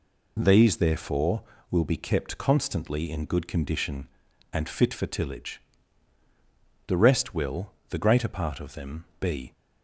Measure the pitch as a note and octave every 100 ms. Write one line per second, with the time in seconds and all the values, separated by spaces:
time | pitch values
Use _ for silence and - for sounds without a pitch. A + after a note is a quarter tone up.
0 | _ _ _ - F#2+ G2 A#2 - E2 D#2
1 | - C#2+ D#2 A2 - - _ F2 D#2 D#2+
2 | - G2 - - - C#3+ - F2+ - D2+
3 | D#2+ D#2 D#2 F2 - F2 D2 D#2 - C#2
4 | C2+ _ _ _ _ D#2+ D#2 - B2 -
5 | F2+ - D2 B1+ - - _ _ _ _
6 | _ _ _ _ _ _ _ _ - F2+
7 | A2+ C3 - E2 C#2+ D2 G2+ _ _ E2
8 | G#2+ B2 G#2+ - D#2+ D2 C#2+ - C#2 D#2+
9 | - _ F#2 D2 C2 _ _ _